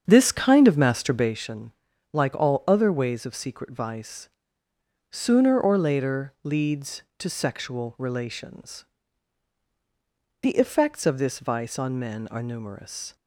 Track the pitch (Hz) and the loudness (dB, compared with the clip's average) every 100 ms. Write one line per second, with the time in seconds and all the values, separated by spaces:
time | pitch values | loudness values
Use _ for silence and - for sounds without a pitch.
0 | - 233 - - - 277 262 147 131 117 | 8 6 6 -2 4 8 8 6 2 2
1 | - 120 113 110 - 110 113 _ _ _ | -2 0 0 -2 -12 -12 -14 _ _ _
2 | _ 151 139 - 151 139 - 208 220 156 | _ -2 -2 2 0 2 2 2 2 2
3 | 127 117 123 - 135 - - 127 113 113 | -2 -4 -8 -10 -12 -10 -12 -8 -6 -8
4 | 110 - - _ _ _ _ _ _ _ | -12 -18 -20 _ _ _ _ _ _ _
5 | _ - - 247 262 262 196 202 156 143 | _ -6 2 4 6 4 2 2 2 0
6 | 135 135 135 _ 147 151 147 147 143 - | -2 -4 -6 _ -4 -2 -2 -4 -8 -16
7 | _ _ 180 - 143 - - 123 120 - | _ _ -8 -4 -4 -6 -10 -8 -8 -6
8 | 131 123 120 - 120 - - - _ _ | -6 -4 -6 -10 -14 -18 -18 -20 _ _
9 | _ _ _ _ _ _ _ _ _ _ | _ _ _ _ _ _ _ _ _ _
10 | _ _ _ _ 262 - 262 - 302 - | _ _ _ _ 0 2 2 2 0 0
11 | 165 131 135 - - 117 117 - 131 127 | -2 0 -2 -4 -4 -4 -4 -6 -6 -4
12 | 120 107 110 113 120 117 107 101 - - | -6 -8 -8 -8 -8 -8 -10 -14 -14 -14
13 | - _ | -14 _